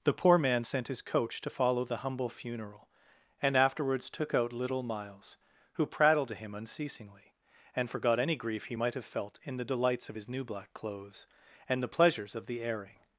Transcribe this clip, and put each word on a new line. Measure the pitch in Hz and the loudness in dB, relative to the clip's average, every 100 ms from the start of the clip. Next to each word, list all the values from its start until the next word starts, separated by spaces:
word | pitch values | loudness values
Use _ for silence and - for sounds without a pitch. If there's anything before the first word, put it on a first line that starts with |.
The | - | 2
poor | - 185 175 | 4 6 6
man | 139 123 | 6 2
sent | 120 131 120 | 0 -2 -2
his | 127 | -6
coach | - 151 117 - | 0 0 0 -4
to | 143 | -8
follow | - 127 123 | 2 2 2
the | 123 113 | -2 -4
humble | 135 127 123 | -4 -4 -6
funeral, | - 123 117 104 104 _ _ _ _ _ _ | -6 -8 -8 -10 -14 _ _ _ _ _ _
and | 139 135 | 2 4
afterwards | 135 - 135 131 - | 4 2 0 0 -2
took | - 151 | -6 0
out | 135 120 | 2 2
little | 120 127 131 | -2 -4 -2
Miles, | 123 107 101 101 - - _ _ _ | -2 -6 -6 -12 -16 -16 _ _ _
who | - 147 | -4 -4
prattled | - 151 151 127 | 6 6 6 2
to | 107 | -6
him | 107 | -8
unceasingly, | 104 113 - 147 - 104 101 _ _ _ _ - | -8 -8 -6 -6 -8 -12 -18 _ _ _ _ -6
and | - 123 | -4 -2
forgot | 120 120 117 | 0 2 4
any | 147 143 | 2 0
grief | 117 107 - | -2 -4 -4
he | |
might | 117 120 | 0 0
have | 127 - | -2 -6
felt | 117 101 - | -6 -6 -10
in | - 127 | -10 -6
the | |
delights | 123 127 127 127 - | -4 0 2 0 -4
of | |
his | 110 104 | -10 -8
new | 127 | -8
black | 120 101 95 | -6 -8 -10
clothes, | - 110 101 101 - - _ _ - - | -8 -8 -8 -10 -14 -16 _ _ -20 -2
and | 127 | -2
the | 123 | 0
pleasures | - 170 139 101 | 6 6 6 -6
of | 117 101 | -8 -6
the | 117 | -4
airing. | 117 110 95 - _ | -4 -4 -8 -18 _